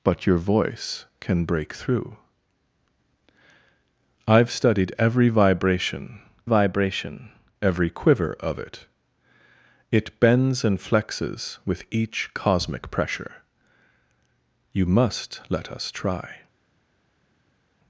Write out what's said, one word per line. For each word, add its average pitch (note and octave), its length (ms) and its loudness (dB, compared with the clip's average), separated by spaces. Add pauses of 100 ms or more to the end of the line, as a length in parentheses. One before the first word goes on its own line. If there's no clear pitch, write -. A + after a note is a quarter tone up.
But - 220 0
your F#2 120 4
voice G2+ 680 -2 (140)
can F2 260 -2
break D#2+ 280 -4
through. A2 440 -4 (2000)
I've A2+ 220 6
studied G2+ 480 2
every A#2+ 320 2
vibration F#2+ 920 2 (240)
vibration, G2+ 880 0 (300)
every F2 280 2
quiver A#2+ 500 2
of D2+ 200 -6
it. - 260 -14 (1040)
It - 280 0
bends B2+ 440 4
and G2+ 140 2
flexes - 880 -4
with F#2 240 -4
each A2 460 -4
cosmic F2 560 -2
pressure. - 460 -6 (1300)
You F#2+ 140 0
must G#2 640 0
let E2 220 -6
us - 200 -12
try." - 500 -8 (1500)